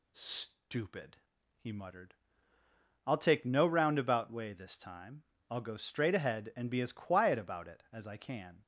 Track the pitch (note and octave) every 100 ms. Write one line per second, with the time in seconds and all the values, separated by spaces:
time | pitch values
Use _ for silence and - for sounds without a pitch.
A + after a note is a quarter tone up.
0 | _ - - - - _ _ A#2+ G2+ F#2+
1 | C#2 - _ _ _ _ A#2+ G#2 F#2+ F2+
2 | F#2+ _ _ _ _ _ _ _ _ _
3 | - D3 E3+ C3 B2+ C3+ E3+ E3 D#3 D3
4 | B2 A#2+ A2 A2+ G#2+ F#2+ F#2+ - G2 F2
5 | F#2+ D3+ _ _ _ - A2+ G#2+ - -
6 | D#3 F#3+ C#3 A2 G#2+ - A#2+ B2+ B2 -
7 | - F3+ A3 B2 F#2 F2+ E2+ E2 - A2+
8 | G#2 G#2 - A#2+ F#2 F2